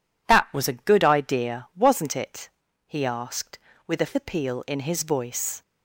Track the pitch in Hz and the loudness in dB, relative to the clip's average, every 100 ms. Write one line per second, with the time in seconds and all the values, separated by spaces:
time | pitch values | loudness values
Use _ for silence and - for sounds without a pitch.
0 | _ _ - 226 - 143 135 123 - 208 | _ _ 4 4 4 -4 -4 -4 4 6
1 | 160 147 139 131 120 120 - 180 254 254 | 6 4 2 -2 -2 -6 -12 2 4 4
2 | 147 135 - - - _ _ _ _ 151 | -2 -6 -8 -12 -20 _ _ _ _ -4
3 | 131 120 120 - - - _ _ - 165 | -4 -4 -8 -10 -10 -16 _ _ -6 -2
4 | 160 277 - 175 131 123 - 143 135 170 | -2 -2 -4 -4 -4 -6 -6 -6 -4 -4
5 | 156 143 120 - - - _ _ | -2 -2 -2 -6 -8 -8 _ _